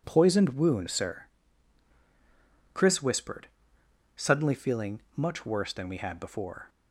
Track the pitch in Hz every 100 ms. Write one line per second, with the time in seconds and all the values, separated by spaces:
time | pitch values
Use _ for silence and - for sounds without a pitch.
0 | - 160 180 190 180 131 165 113 85 -
1 | 92 - - _ _ _ _ _ _ _
2 | _ _ _ _ _ _ _ - 190 185
3 | 135 - - - - _ _ _ _ _
4 | _ - - 143 151 135 - 117 104 107
5 | _ - 160 165 110 107 95 - 92 95
6 | 95 85 - - 92 - - _ _